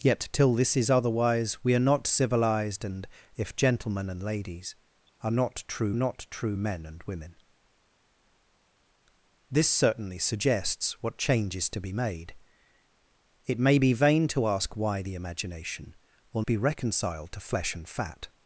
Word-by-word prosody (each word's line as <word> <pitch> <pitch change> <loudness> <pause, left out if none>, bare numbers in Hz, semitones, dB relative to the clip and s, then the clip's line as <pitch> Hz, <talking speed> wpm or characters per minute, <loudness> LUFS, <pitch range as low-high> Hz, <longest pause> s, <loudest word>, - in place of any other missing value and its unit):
Yet - - +2
till 135 -4 +5
this 125 +2 +3
is 130 -2 +2
otherwise 120 -3 +2
we 125 -1 +4
are 125 +1 +3
not 140 +1 +3
civilized, 110 -5 +2
and, 95 -2 -7 0.3
if - - -6
gentlemen 110 -7 +1
and 90 0 -8
ladies, 95 -4 -6 0.5
are 110 - -2
not 125 +2 -1
true 105 -3 -2
not 125 +2 -2
true 105 -3 -4
men 100 -5 -4
and 80 +3 -15
women. 85 -3 -11 2.1
This 155 +4 +4
certainly 100 -5 +2
suggests 110 - 0
what - - -5
change 105 -8 +1
is 90 0 +1
to 110 - -6
be 95 0 -9
made. 100 -8 -5 1.1
It 125 -2 -2
may 135 +3 +6
be 130 -2 +5
vain 150 +5 +5
to 130 -6 0
ask 100 0 -1
why 105 -2 -2
the 95 -1 -8
imagination 85 -1 -8 0.4
will 110 -1 -2
be 115 -1 +1
reconciled 100 - -1
to 100 - -10
flesh 85 - -3
and 80 -2 -12
fat. - - -7
110 Hz, 155 wpm, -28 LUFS, 95-125 Hz, 2.1 s, may